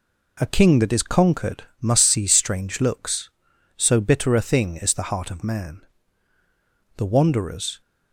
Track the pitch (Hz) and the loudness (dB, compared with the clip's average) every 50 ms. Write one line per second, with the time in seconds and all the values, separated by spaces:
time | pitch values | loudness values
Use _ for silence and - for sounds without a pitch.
0 | _ _ _ _ _ _ _ - 127 - - - 196 185 151 123 110 101 120 113 | _ _ _ _ _ _ _ -4 -4 0 4 4 6 6 6 4 4 2 0 -2
1 | - - - - 180 180 160 - - - 101 - - _ _ _ 120 113 117 - | -2 0 2 4 4 4 2 0 -4 -8 -8 -10 -18 _ _ _ -2 0 2 2
2 | - - - 110 101 95 - - - - 104 92 98 95 - - 131 123 - _ | 2 2 2 0 0 2 2 2 2 0 -6 -6 -6 -8 -4 -2 -2 -2 -2 _
3 | - - - - - - _ _ _ _ _ _ _ _ _ - - - 127 113 | -8 -8 -8 -8 -8 -14 _ _ _ _ _ _ _ _ _ -4 0 2 2 2
4 | 104 104 143 139 - 131 120 113 107 - - 135 107 90 82 80 98 - - - | 4 2 0 2 2 2 2 0 2 0 0 0 0 -2 -8 -6 -4 -4 -4 -4
5 | 90 - 104 92 87 - 98 85 - 110 113 107 92 80 87 95 _ _ _ _ | -4 -6 -6 -8 -6 -10 -10 -8 -6 -6 -6 -6 -8 -10 -14 -18 _ _ _ _
6 | _ _ _ _ _ _ _ _ _ _ _ _ _ _ _ _ _ _ _ - | _ _ _ _ _ _ _ _ _ _ _ _ _ _ _ _ _ _ _ -8
7 | 117 92 104 131 156 165 139 110 92 80 - 95 - - - - _ _ _ _ | -6 0 2 2 4 4 2 0 -4 -4 -10 -10 -10 -12 -12 -14 _ _ _ _
8 | _ _ | _ _